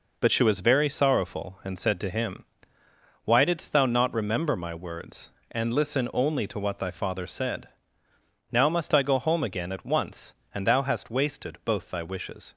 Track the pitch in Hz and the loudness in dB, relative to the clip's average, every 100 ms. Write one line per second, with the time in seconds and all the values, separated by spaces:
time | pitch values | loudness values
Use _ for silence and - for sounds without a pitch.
0 | _ _ 120 - 117 98 101 135 147 - | _ _ 0 4 4 4 4 4 2 2
1 | 139 120 90 80 90 - 98 92 - 95 | 2 4 0 -6 -10 -10 -8 -2 0 0
2 | 98 101 113 - - _ _ _ _ _ | -2 -2 -4 -8 -18 _ _ _ _ _
3 | _ _ - 120 151 170 - 143 131 120 | _ _ 2 4 4 0 0 2 4 2
4 | 123 117 104 117 160 104 85 85 87 82 | 2 0 0 0 0 -2 -4 -6 -8 -10
5 | - - - _ _ 117 117 127 147 139 | -10 -16 -18 _ _ -4 0 0 0 0
6 | 120 - 143 151 101 104 101 98 95 - | 0 0 0 0 -2 -2 -2 -2 -6 -2
7 | 98 92 90 - 131 98 - _ _ _ | -4 -2 -6 -4 -4 -4 -10 _ _ _
8 | _ _ _ _ _ 120 143 170 - 147 | _ _ _ _ _ 2 4 2 2 2
9 | 135 131 160 170 117 92 87 95 - 147 | 4 2 2 0 0 -4 -4 -6 -2 -2
10 | 87 - - _ _ 101 95 127 131 117 | -2 -10 -16 _ _ -2 2 2 2 -4
11 | - 120 143 - - - - 104 - 90 | -2 -2 -2 -4 -12 -6 -2 -2 -2 -6
12 | 82 92 - - - | -4 -6 -8 -12 -16